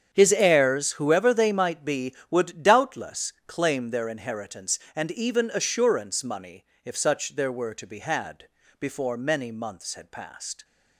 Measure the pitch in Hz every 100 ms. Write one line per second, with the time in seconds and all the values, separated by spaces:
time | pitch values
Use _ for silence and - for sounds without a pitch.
0 | _ - 196 196 190 151 131 135 143 -
1 | 147 170 240 233 220 196 180 160 143 139
2 | 127 - - 175 175 165 151 240 262 -
3 | 85 - - _ - - 170 135 117 120
4 | 113 113 110 110 98 104 95 - - -
5 | 156 196 233 233 233 196 - - 240 143
6 | 101 - 123 101 90 87 _ _ 127 -
7 | 151 143 - 143 135 123 113 107 101 104
8 | 131 147 90 76 - _ _ _ 139 -
9 | 127 120 135 156 120 110 113 92 - -
10 | 85 - 90 - - - _ _ _